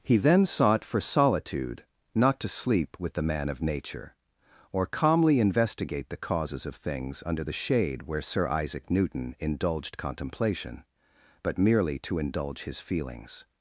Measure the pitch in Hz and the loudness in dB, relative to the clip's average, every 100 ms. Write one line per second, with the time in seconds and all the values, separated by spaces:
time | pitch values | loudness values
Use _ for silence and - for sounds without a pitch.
0 | - 113 120 175 95 - 110 110 - 107 | 4 4 6 6 4 4 4 4 0 -4
1 | - - 143 90 - 73 64 57 _ _ | 0 2 4 2 -2 -6 -4 -8 _ _
2 | _ 110 127 131 101 - 127 101 73 - | _ 2 2 2 -6 -6 0 0 0 -4
3 | 85 - 80 78 71 67 80 71 - 60 | -4 -2 -2 0 -2 -2 -2 -2 -6 -12
4 | - _ _ _ _ - _ 95 92 - | -14 _ _ _ _ -20 _ -2 -2 2
5 | 156 165 160 139 104 92 113 - 76 73 | 2 4 4 6 4 4 0 -2 -4 -4
6 | 67 80 - 85 76 69 73 65 85 67 | -6 -10 -2 -2 -2 -6 -8 -8 -6 -4
7 | 65 69 82 80 76 - - 127 82 65 | -6 -8 -4 -4 -4 -6 0 0 0 -4
8 | 71 78 - 98 78 78 76 71 - 90 | -6 -6 -2 -2 0 0 -2 -6 0 2
9 | 92 67 62 - 78 73 87 80 73 - | 2 -2 -8 -4 -4 0 -2 -2 -6 -6
10 | 73 67 69 - 113 92 64 65 _ _ | -6 -6 -8 -2 -2 -2 -8 -14 _ _
11 | _ _ _ _ 87 85 101 113 85 69 | _ _ _ _ -4 4 4 6 2 -2
12 | - 85 73 80 71 67 - - - 85 | -4 -2 -2 -2 -4 -6 -10 -10 -4 -4
13 | 65 60 57 - - _ | -4 -10 -14 -18 -20 _